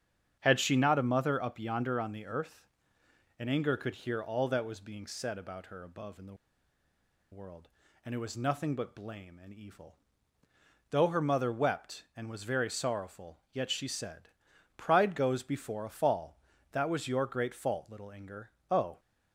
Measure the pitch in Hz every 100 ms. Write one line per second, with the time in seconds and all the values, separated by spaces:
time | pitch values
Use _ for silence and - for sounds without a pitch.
0 | _ _ _ _ 135 135 - 131 143 147
1 | 123 127 139 139 - - 110 117 123 123
2 | 110 107 101 120 156 - _ _ _ _
3 | _ _ _ _ 120 143 151 131 123 107
4 | 123 113 90 113 131 123 113 107 101 104
5 | 101 - 123 98 95 92 - 95 87 87
6 | 107 98 95 98 _ _ _ _ _ _
7 | _ _ _ 98 95 85 82 _ _ _
8 | 120 120 113 117 131 139 156 127 117 -
9 | 104 107 92 87 95 101 101 - 80 _
10 | _ _ _ _ _ _ _ _ _ 143
11 | 165 170 147 139 123 117 135 107 - -
12 | - - 110 110 104 131 113 - 131 110
13 | 92 - 85 80 _ 131 127 - 135 -
14 | 104 80 - _ _ _ _ - - 170
15 | 202 156 131 127 - 139 - 107 107 -
16 | 151 101 78 _ _ _ _ 135 147 160
17 | 127 127 131 127 120 - 135 92 - 107
18 | 101 101 98 101 117 _ _ 185 90 85
19 | _ _ _